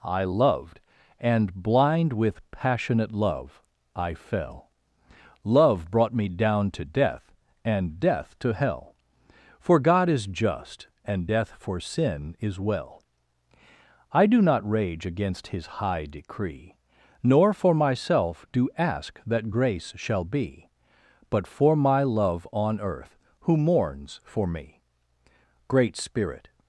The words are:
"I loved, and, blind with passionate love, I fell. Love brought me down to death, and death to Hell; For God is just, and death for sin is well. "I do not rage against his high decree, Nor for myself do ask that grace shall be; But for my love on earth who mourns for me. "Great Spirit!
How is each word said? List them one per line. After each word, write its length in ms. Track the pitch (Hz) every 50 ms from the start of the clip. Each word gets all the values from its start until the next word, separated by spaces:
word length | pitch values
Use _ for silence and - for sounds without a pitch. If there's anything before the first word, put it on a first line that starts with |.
| -
"I 200 | 90 90 95 95
loved, 560 | 92 90 104 131 139 90 65 - 82 - - _ _ _ _ _ _ _ _
and, 340 | 120 117 117 113 107 92 92
blind 580 | 95 90 107 113 127 139 147 160 170 165 156 123
with 280 | 107 110 107 - - - _
passionate 600 | - - - 131 127 113 - - 120 113 110 -
love, 500 | 107 101 107 98 76 65 65 69 - - _ _ _ _ _ _ _
I 200 | - 87 87 85
fell. 560 | - - - 117 98 73 - 62 - - _ _ _ _ _ _ _ _ _ - - - - _ _ _
Love 480 | 101 117 139 160 147 107 90 80 82
brought 220 | 95 113 117 110 -
me 140 | 117 104
down 440 | 98 87 87 110 107 107 104 101 98
to 140 | - - 82
death, 480 | 71 - 135 139 92 64 60 _ _ - _ _ _ _ _ _
and 360 | 117 107 98 92 82 78 90
death 360 | 165 180 139 76 - - - _
to 140 | - 123 107
Hell; 420 | - 143 120 76 62 - - _ _ _ _ _ _ _ _ _ - _ - - _
For 200 | _ - 175 156
God 300 | 127 160 175 185 180 175
is 160 | 156 127 101
just, 600 | 101 90 - 113 101 73 62 - - - _ - _ _ _ _
and 220 | - 104 92 87
death 280 | 85 110 113 113 - - -
for 220 | - - 92 87
sin 560 | - - - - 165 123 80 73 73 76 85 _
is 220 | 113 104 92 92
well. 420 | 95 104 104 87 65 - - - _ _ _ _ _ _ _ _ _ _ _ _ _ _ - _ _ _ _ _ _ _
"I 140 | - 151 202
do 140 | 214 240 240
not 280 | 202 165 139 117 98 104
rage 360 | 107 110 104 87 82 80 -
against 440 | 92 85 95 104 98 92 - - -
his 180 | - 92 82 - - -
high 220 | 107 95 90 85 -
decree, 720 | 73 71 73 - - - - 104 85 71 65 - 85 _ _ _ _ _ _ _ _ _ _
Nor 320 | - 123 131 147 185 208
for 220 | 196 - - 185 165
myself 720 | 156 151 139 127 - - - 180 135 92 85 85 - - _
do 160 | - 127 123 - - -
ask 420 | 170 165 92 69 - - - - _
that 240 | 107 117 113 107 110
grace 440 | 98 120 131 127 101 85 - - -
shall 300 | - - - 110 95 87
be; 440 | 87 107 143 117 73 69 - - _ _ _ _ _ _ _ _ _ _ _ _ _
But 160 | - 107 92
for 320 | - - - 143 151 156
my 260 | 151 139 135 135 135
love 460 | 139 135 113 107 104 92 87 87 - -
on 280 | - 107 104 107 110 98
earth 360 | 104 98 76 64 - - _ _ _ _ _ _
who 140 | - - 165
mourns 640 | 156 147 165 175 143 95 76 67 69 71 - - - _
for 240 | - - 113 101 87
me. 320 | 85 80 71 76 _ _ _ _ _ _ _ _ _ _ _ _ _ _ _ _ _ _ _ _
"Great 280 | 127 131 123 107 -
Spirit! 520 | - - - _ 120 104 82 64 - - - _ _ _